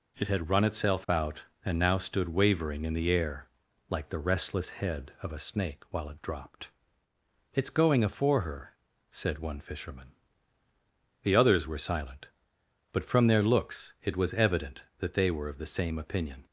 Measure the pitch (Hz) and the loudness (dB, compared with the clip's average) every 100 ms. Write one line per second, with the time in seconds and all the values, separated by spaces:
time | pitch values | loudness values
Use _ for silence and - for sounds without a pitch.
0 | _ - 101 98 80 95 107 - 101 95 | _ -6 -2 -2 2 2 2 2 0 0
1 | - 85 78 - - _ - 85 90 95 | 0 0 0 -6 -18 _ -2 2 2 2
2 | - 98 82 82 104 90 78 73 80 82 | 0 -2 0 2 4 2 -2 -4 -4 0
3 | 85 87 78 69 - _ _ _ _ 82 | 2 2 0 -6 -16 _ _ _ _ -6
4 | 76 80 80 95 - 98 - - 98 76 | -4 -4 0 0 0 -4 -6 -6 -4 -4
5 | 69 - 82 76 - 104 90 73 - 82 | -8 -10 -8 -6 -4 -4 -4 -6 -8 -6
6 | 76 76 - 73 - _ - _ _ _ | -6 -10 -8 -8 -12 _ -20 _ _ _
7 | _ _ _ _ _ - - - 160 139 | _ _ _ _ _ -4 0 4 6 6
8 | 104 - 143 135 80 71 - _ _ _ | 2 2 2 2 0 -8 -14 _ _ _
9 | _ - - 78 80 73 - - - 65 | _ -4 -4 -2 -6 -8 -10 -10 -10 -14
10 | 65 _ _ _ _ _ _ _ _ _ | -18 _ _ _ _ _ _ _ _ _
11 | _ _ 104 98 127 90 78 76 - 82 | _ _ 2 4 6 4 2 -6 -2 -4
12 | 69 67 - _ _ _ _ _ _ - | -4 -12 -20 _ _ _ _ _ _ -6
13 | - 123 117 110 104 117 - - - _ | 2 4 6 6 4 2 0 -8 -10 _
14 | - 90 90 98 107 87 71 - - _ | -6 -2 -2 2 2 2 -4 -12 -20 _
15 | 87 - 95 80 73 71 76 - 85 80 | -4 0 0 0 -6 -6 -6 -2 -2 -4
16 | - 98 78 67 - | -4 -4 -4 -8 -18